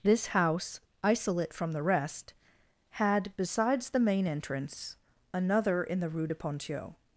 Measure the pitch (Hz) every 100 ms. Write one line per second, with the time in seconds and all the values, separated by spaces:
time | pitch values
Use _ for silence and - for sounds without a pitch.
0 | 196 233 - 190 170 165 - - _ _
1 | 202 233 - 175 165 - 165 160 160 175
2 | 147 - - _ _ _ _ _ _ -
3 | 208 208 196 - 185 - 226 262 - 254
4 | 226 196 185 147 - 135 139 - - -
5 | _ _ _ 185 185 208 208 180 - 185
6 | 170 160 160 160 156 147 - 135 - -
7 | _